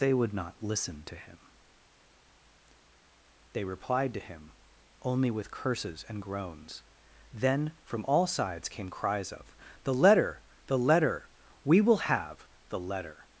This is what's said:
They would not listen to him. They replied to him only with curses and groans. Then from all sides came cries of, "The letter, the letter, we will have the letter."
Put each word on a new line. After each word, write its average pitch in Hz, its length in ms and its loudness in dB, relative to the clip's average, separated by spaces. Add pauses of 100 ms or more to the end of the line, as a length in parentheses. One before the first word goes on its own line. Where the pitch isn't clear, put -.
They 135 140 4
would 117 180 2
not 90 280 -6
listen 104 440 -4
to - 100 -12
him. 85 220 -18 (2250)
They 107 140 -2
replied 127 480 -2
to 101 80 -8
him 78 320 -16 (500)
only 127 260 2
with 107 220 -4
curses 110 560 -4
and 104 160 -8
groans. 90 640 -8 (480)
Then 135 400 0 (100)
from 110 240 -6
all 156 180 4
sides 92 440 -4
came 95 200 -8
cries 101 440 -4
of, - 260 -16 (280)
"The 135 100 0
letter, 143 480 6 (240)
the 135 100 2
letter, 127 540 4 (340)
we 170 160 8
will 208 320 4
have 80 340 -4 (220)
the 95 120 -4
letter." 90 460 -8 (140)